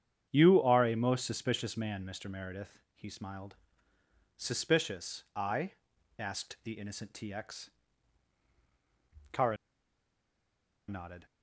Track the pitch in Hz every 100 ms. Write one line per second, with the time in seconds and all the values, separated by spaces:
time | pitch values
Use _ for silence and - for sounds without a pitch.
0 | _ _ _ 139 170 190 127 123 120 113
1 | 123 127 - 110 - 117 113 - 107 98
2 | 95 92 101 95 92 92 101 - _ _
3 | 104 - 98 98 98 - _ _ _ _
4 | _ _ _ _ - 123 - 160 - 92
5 | - - _ 104 101 117 185 _ _ _
6 | _ - 104 95 - - 117 107 101 101
7 | 107 - 107 101 - - - _ _ _
8 | _ _ _ _ _ _ _ _ _ _
9 | _ - - - 123 107 _ _ _ _
10 | _ _ _ _ _ _ _ _ - 98
11 | 87 87 80 _